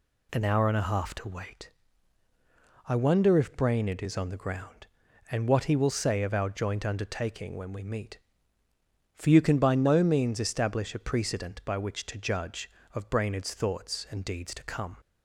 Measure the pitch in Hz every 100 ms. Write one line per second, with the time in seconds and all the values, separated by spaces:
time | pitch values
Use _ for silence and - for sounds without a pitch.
0 | _ _ _ - 104 107 110 107 95 104
1 | 85 - 101 92 98 - - _ _ _
2 | _ _ _ _ _ _ _ _ - 123
3 | 131 185 196 175 131 - 127 117 104 92
4 | 98 98 92 98 98 92 95 - - _
5 | _ _ - 117 113 131 - 147 139 -
6 | 139 101 101 104 98 101 107 101 107 101
7 | 107 - 117 - 98 95 92 98 98 110
8 | - - _ _ _ _ _ _ _ _
9 | _ _ - 156 156 143 131 131 135 156
10 | 175 151 123 113 110 - 113 110 104 110
11 | - 123 107 - 90 - - 98 101 -
12 | - 104 104 95 85 - - _ _ 110
13 | 101 120 104 98 - - 107 87 - -
14 | - 104 95 87 87 - - - 92 98
15 | _ _